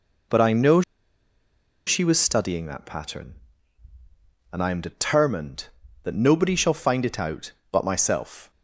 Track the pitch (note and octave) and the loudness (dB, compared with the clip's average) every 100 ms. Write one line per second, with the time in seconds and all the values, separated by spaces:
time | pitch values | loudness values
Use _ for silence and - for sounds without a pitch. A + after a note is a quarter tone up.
0 | _ _ _ A2+ A2+ A2+ C#3 E3+ F3+ _ | _ _ _ 4 4 4 4 4 0 _
1 | _ _ _ _ _ _ _ _ - - | _ _ _ _ _ _ _ _ -6 -2
2 | E3+ D#3+ - - - F2 D#2+ C2+ - D#2+ | 2 2 2 0 0 -4 -6 -12 -10 -10
3 | D2 - C2 - - _ _ _ - - | -10 -12 -14 -20 -20 _ _ _ -20 -20
4 | - _ _ _ _ F2 F2+ F2+ E2 - | -20 _ _ _ _ -4 -2 -2 -8 -6
5 | - D3+ D3+ F#2 D2 C2 - _ - - | 0 2 2 -2 -8 -12 -16 _ -20 -10
6 | - F#2 B2+ D#3+ F#3 F3+ F3 D3+ C#3 B2+ | -8 2 4 4 4 2 0 0 0 0
7 | A#2+ - E2 D#2 - _ _ - F#2+ F#2 | -2 -4 -6 -6 -12 _ _ -2 0 0
8 | - D#2+ - - - _ | 0 0 -4 -16 -20 _